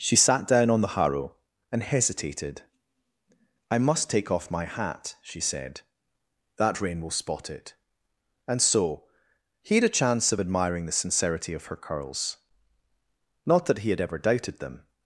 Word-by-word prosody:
She - - +2
sat - - +7
down 120 -2 +5
on 110 -1 +4
the 100 - -2
harrow 70 -1 0 0.4
and 115 0 -2
hesitated. 80 - -1 1.1
"I 115 - +1
must 150 +6 +2
take 105 -3 -1
off 90 -3 -2
my 85 0 -4
hat," - - -7
she - - -13
said, 65 -1 -3 0.7
"that 110 0 0
rain 85 -4 -4
will 80 0 -9
spot - - -4
it," - - -14 0.7
and 120 0 0
so - - +3 0.6
he 210 - -2
had 230 +2 +6
a 230 - +6
chance 120 - +3
of 110 -2 -1
admiring 90 -2 -1
the 80 - +1
sincerity 80 -1 -1
of - - -11
her - - -8
curls 70 -2 -5 1.1
not 175 +2 +5
that 140 - +1
he 110 +1 -4
had 95 - 0
ever 85 -3 -4
doubted 115 +2 -1
them. 65 -2 -12
100 Hz, 165 wpm, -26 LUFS, 85-120 Hz, 1.1 s, sat